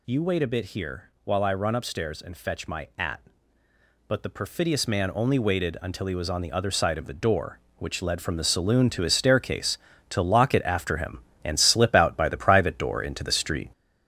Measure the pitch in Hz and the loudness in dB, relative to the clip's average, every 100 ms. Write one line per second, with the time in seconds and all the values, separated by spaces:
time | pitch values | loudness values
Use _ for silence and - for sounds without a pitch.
0 | - 131 170 175 135 120 101 107 78 65 | -2 -2 0 0 0 -2 -4 -8 -8 -10
1 | - _ - 101 101 95 104 120 - - | -16 _ -2 0 2 0 0 -2 -4 -6
2 | 80 78 90 87 - 87 - 80 71 - | -6 -8 -14 -10 -8 -8 -8 -10 -10 -6
3 | 82 - _ _ _ _ _ _ _ _ | -6 -6 _ _ _ _ _ _ _ _
4 | _ 107 - - 98 - 170 143 - 101 | _ -6 -6 -8 -8 -2 -2 0 0 0
5 | 95 101 120 139 107 95 87 - 95 - | 0 0 0 2 2 0 0 -4 -10 -6
6 | 95 90 87 90 85 90 98 - 90 78 | -4 -4 -2 -4 -2 -4 -2 0 0 -2
7 | 71 76 117 92 - - _ _ 85 - | -6 -2 0 0 -2 -14 _ _ -8 -4
8 | 90 87 - 82 78 - 90 127 123 - | -4 -4 -4 -2 0 0 2 4 2 0
9 | 82 - 127 131 - - - - - - | 0 2 4 4 2 -4 -4 -6 -12 -20
10 | _ - 90 110 131 107 - 87 - 78 | _ -2 4 6 6 4 2 -2 -2 -4
11 | 73 - - _ - 76 - 113 117 95 | -4 -8 -18 _ -4 2 2 4 6 6
12 | 82 - 78 73 - 98 87 - 64 - | 6 2 0 2 6 6 4 -2 -4 -4
13 | 64 69 69 - - 73 50 _ _ _ | -6 -8 -4 -4 -2 -4 -6 _ _ _